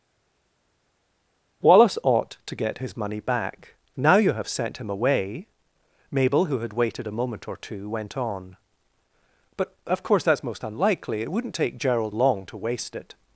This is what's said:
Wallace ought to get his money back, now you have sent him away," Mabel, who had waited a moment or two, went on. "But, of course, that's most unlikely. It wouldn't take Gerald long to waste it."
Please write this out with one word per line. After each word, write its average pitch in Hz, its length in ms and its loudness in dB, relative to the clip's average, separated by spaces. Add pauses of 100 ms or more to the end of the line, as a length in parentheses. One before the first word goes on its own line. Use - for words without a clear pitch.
(1600)
Wallace 190 400 8
ought 117 360 2 (100)
to - 80 -10
get - 240 -4
his 117 180 -8
money 107 220 -4
back, - 560 -6 (220)
now 147 180 4
you 202 160 4
have 107 160 -4
sent 117 300 -6
him 107 120 -8
away," 110 560 -2 (640)
Mabel, 135 360 2
who 143 140 -2
had 113 120 -6
waited 113 340 -2
a 104 60 -6
moment 113 380 -6
or 98 80 -8
two, 104 320 -10
went 107 260 -8
on. 98 400 -6 (1000)
"But, - 160 -4 (120)
of - 160 -2
course, 185 220 2
that's 156 180 2
most 117 220 -6
unlikely. 117 580 -2
It 127 80 -4
wouldn't 208 240 -4
take 127 240 -2
Gerald 113 380 0
long 110 320 2
to - 120 -14
waste 113 380 -6
it." 87 200 -12 (220)